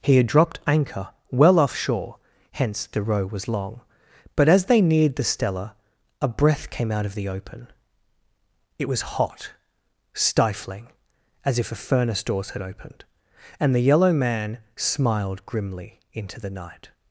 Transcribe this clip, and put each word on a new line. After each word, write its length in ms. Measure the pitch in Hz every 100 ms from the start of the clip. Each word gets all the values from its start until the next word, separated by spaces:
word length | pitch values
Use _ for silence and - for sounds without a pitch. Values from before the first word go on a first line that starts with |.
He 160 | - 131
had 100 | 120
dropped 320 | 147 170 -
anchor 440 | - 151 139 - 98 _ _
well 280 | 123 160 180
offshore, 580 | 139 - - 107 87 - _ _ _
hence 340 | - 120 104 -
the 160 | -
row 240 | 104 104 95
was 220 | 104 -
long, 320 | 107 98 120 _ _ _ _ -
but 140 | - 147
as 160 | 190
they 160 | 185 240
neared 360 | 175 160 156 131
the 60 |
Stella 520 | - - 107 92 98 _ _ _ _ _
a 60 | 135
breath 420 | - 151 147 -
came 200 | - 113
out 140 | 107
of 100 | 104
the 140 | 101 98
open. 400 | 95 - 113 120 _ _ _ _ _ _ _ _ _ _ -
It 120 | 127
was 140 | 127
hot, 500 | - - 113 - - - _ _ _ _ _
stifling, 760 | - - - 113 101 - 98 120 _ _ _ _ _
as 140 | 139 120
if 140 | 113
a 20 |
furnace 480 | 110 - 131 120 101
doors 280 | - 98 95
had 120 | 101
opened, 420 | 92 - - - - _ _ _ - -
and 160 | 147
the 60 | 123
yellow 320 | 123 151 185
man 460 | 160 123 113 107 113 _ -
smiled 680 | - - 127 107 98 95 -
grimly 540 | 113 98 90 90 _ _
into 280 | - 98 -
the 100 | 104
night. 400 | 95 87 - - _ _